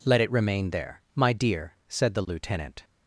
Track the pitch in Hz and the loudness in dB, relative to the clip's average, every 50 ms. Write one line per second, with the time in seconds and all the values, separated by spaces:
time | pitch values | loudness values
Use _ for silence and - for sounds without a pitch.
0 | - 131 123 120 113 107 120 120 107 104 98 98 95 92 87 87 - - - - | 4 4 4 4 4 2 2 2 2 2 2 0 -2 -2 -2 -4 -6 -8 -14 -20
1 | _ _ _ 139 131 123 120 101 127 117 95 78 80 82 _ _ _ _ - - | _ _ _ 2 2 2 2 2 0 0 0 0 -4 -12 _ _ _ _ -2 0
2 | 131 117 98 107 95 92 87 80 - - 98 85 76 67 - - - _ _ _ | 0 0 0 -2 -2 -2 -4 -6 -4 -4 -4 -4 -4 -8 -12 -18 -20 _ _ _
3 | _ | _